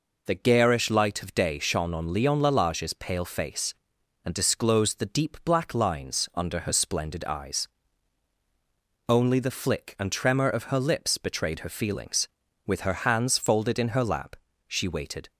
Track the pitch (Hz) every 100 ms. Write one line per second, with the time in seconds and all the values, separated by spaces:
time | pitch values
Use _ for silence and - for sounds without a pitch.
0 | _ _ - 92 123 120 120 120 - 107
1 | 107 - 92 - 87 73 - 101 85 82
2 | 82 95 135 147 147 135 87 82 78 -
3 | - 90 90 - 78 - - - _ _
4 | _ _ 92 87 90 - 113 110 107 -
5 | 107 143 156 - - 165 165 120 104 76
6 | 65 - - - 87 85 - - - 85
7 | 78 80 - 73 69 - - _ _ _
8 | _ _ _ _ _ _ _ _ _ _
9 | - 117 123 127 127 - 135 110 - -
10 | 98 - 127 131 135 117 - 135 135 160
11 | - - - - 82 80 82 - 107 98
12 | - - - _ _ _ - 95 95 87
13 | 123 113 127 - - 110 110 117 117 123
14 | 117 76 - - _ _ _ - 95 80
15 | 71 80 -